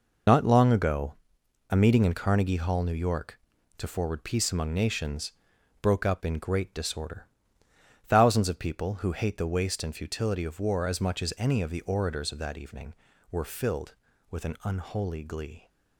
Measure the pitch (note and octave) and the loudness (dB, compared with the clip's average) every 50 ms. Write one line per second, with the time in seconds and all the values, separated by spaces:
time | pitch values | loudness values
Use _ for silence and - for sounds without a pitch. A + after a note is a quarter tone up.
0 | _ _ _ _ _ G#2+ A2+ D3 - A2+ A#2+ B2 B2 B2 A#2+ G2+ F2 D#2 D2+ C#2+ | _ _ _ _ _ 6 6 6 6 6 6 6 8 6 4 4 2 2 0 0
1 | C#2+ C#2+ - _ _ _ _ _ _ _ _ _ _ _ F#2+ F#2+ G2+ A#2 A#2+ A#2 | -4 -6 -8 _ _ _ _ _ _ _ _ _ _ _ 4 6 6 8 8 6
2 | G#2+ F2+ E2+ - - G2 G2+ G2+ F#2+ F2+ F#2 F2 E2 F2 F2+ F2+ F2 F2 E2 D#2+ | 6 4 2 0 0 2 2 2 2 2 0 -2 0 0 0 0 0 -2 -2 -2
3 | F2 F2+ F2 D#2 - - - _ _ _ _ _ _ _ _ - - E2 - F#2 | -2 -2 -2 -2 -6 -10 -20 _ _ _ _ _ _ _ _ -12 -12 -8 -4 -4
4 | F2 D#2+ D#2+ D#2 _ - - A#2 - - F#2+ E2+ D#2 D#2 D#2+ F#2 G#2+ A2+ - - | -4 -4 -4 -6 _ -4 -2 -2 -2 -2 -2 -2 -2 0 0 0 0 0 -2 -4
5 | D#2+ D2 D2 E2 - - _ _ _ _ _ _ _ _ _ _ - G#2 G2+ F#2+ | -6 -6 -6 -6 -8 -12 _ _ _ _ _ _ _ _ _ _ 2 2 2 2
6 | - G2+ F#2+ - - E2+ E2 D#2 - - F#2+ G2 F#2 - _ - D#2+ - - D#2+ | 2 -2 -2 0 -2 -4 -4 -4 -2 -2 -2 -2 -2 -4 _ -8 -6 -6 -6 -8
7 | D#2 D2+ E2+ F#2 - _ _ _ _ _ _ _ _ _ _ _ _ _ _ _ | -8 -10 -12 -14 -16 _ _ _ _ _ _ _ _ _ _ _ _ _ _ _
8 | _ - G#2+ G#2+ A2+ A#2+ G#2 A2+ G2 F2 E2+ _ - E2+ D#2 - E2+ F#2 G#2 F#2 | _ 4 6 6 6 6 6 4 0 0 -2 _ -6 -6 -6 -4 -4 -6 -4 -2
9 | G#2 F#2+ E2 - - G#2 - - E2+ E2 F2 F2+ F#2 F#2+ - - F2 D#2+ D#2 - | -4 -4 -2 -2 -4 -4 -2 -2 -4 0 0 0 0 0 -4 -4 -6 -8 -6 -8
10 | D#2 D#2 - - A2+ A2 G2+ F2+ E2+ D#2+ D#2+ - G2+ G#2+ G2+ F2+ F2 F2+ F#2 - | -10 -10 -6 -4 -2 -2 -2 -2 -4 -6 -6 -4 -2 -2 0 0 0 -2 -2 0
11 | G2 F#2 F2+ - F2+ E2 - - A2 C#3 C#3 A2+ F2 D#2 E2+ E2 - - F#2+ G2+ | -2 -2 -2 -2 -4 -6 -4 -2 -2 0 0 0 0 -2 -4 -6 -4 -2 -2 0
12 | G2+ F2 D#2 D2 D2 - D2 D2 D#2 D2 C#2+ - D2 - - C#2 C2 C#2 - _ | 0 -2 -2 -4 -6 -6 -6 -6 -8 -8 -8 -10 -12 -14 -12 -14 -14 -14 -16 _
13 | _ _ _ _ _ _ - E2+ D2+ - - - B2+ A#2 E2+ C#2+ D2+ - _ _ | _ _ _ _ _ _ -6 -6 -6 -6 -6 -4 -4 -2 -2 -4 -6 -12 _ _
14 | _ _ _ _ _ _ - F2 - E2+ D#2+ - - G#2 G2 F#2 F2 - - G#2+ | _ _ _ _ _ _ -10 -6 -6 -6 -8 -6 -6 -6 -4 -4 -6 -6 -6 -6
15 | G2+ F2+ E2 D#2 D2+ D2+ D#2+ D#2 D#2 D2 D#2+ D2+ _ _ _ _ _ _ _ | -4 -4 -6 -8 -10 -10 -8 -8 -8 -10 -12 -18 _ _ _ _ _ _ _